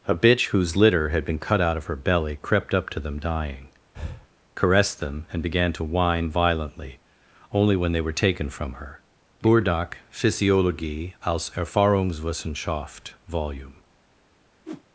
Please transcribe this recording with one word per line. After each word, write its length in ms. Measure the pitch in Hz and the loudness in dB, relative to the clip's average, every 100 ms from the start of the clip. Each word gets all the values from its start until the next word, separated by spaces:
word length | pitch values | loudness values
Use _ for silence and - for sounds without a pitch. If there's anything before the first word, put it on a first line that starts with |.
| - | -2
A 80 | |
bitch 320 | 87 117 123 - | 4 6 4 2
whose 280 | 98 90 | 0 0
litter 340 | 85 107 90 76 | 4 6 6 0
had 140 | 80 | 0
been 140 | 76 78 | -2 -6
cut 240 | - 104 | 0 2
out 160 | 85 80 | 2 0
of 80 | |
her 100 | 76 | -4
belly 440 | 71 80 90 78 76 | -4 2 2 0 -8
crept 320 | - 101 - | 0 -2 2
up 160 | 95 - | -2 -2
to 100 | - | -8
them 200 | 73 73 | -6 -6
dying, 480 | 82 82 76 67 69 _ _ - - - - _ _ | -4 -2 -4 -8 -16 _ _ -12 -10 -12 -18 _ _
caressed 460 | - 92 95 98 - | -2 4 4 2 -2
them, 260 | 71 71 78 | -8 -8 -6
and 100 | 85 | -6
began 300 | 82 87 87 | -2 0 0
to 100 | 82 | -2
whine 460 | 80 87 87 85 82 | -2 0 2 0 0
violently 720 | 85 87 82 76 - 71 - _ _ _ _ - | 2 2 2 -4 -10 -14 -16 _ _ _ _ -4
only 220 | 101 104 | 2 4
when 160 | 95 87 | 4 2
they 100 | 85 | 0
were 120 | 80 | -2
taken 380 | 76 98 90 71 | 0 0 0 -6
from 260 | - 73 | -6 -8
her 280 | 65 71 - _ _ _ _ | -8 -16 -18 _ _ _ _
(Burdach, 560 | 110 113 95 82 87 - - | 4 4 4 -2 -4 -10 -18
Physiologie 1000 | - 113 - 98 95 92 80 80 76 90 - | -2 -2 2 4 4 4 0 -6 -6 -10 -6
als 280 | 90 85 - | -4 -4 -4
Erfahrungswissenschaft, 1600 | - 85 104 101 98 92 78 80 80 82 76 - 78 73 - - - - | -6 -2 2 4 4 2 -2 -4 -4 -6 -6 -4 -6 -8 -16 -20 -20 -8
volume. 560 | 82 76 69 67 - _ _ _ _ _ _ _ _ - - _ | -4 -4 -8 -14 -20 _ _ _ _ _ _ _ _ -16 -16 _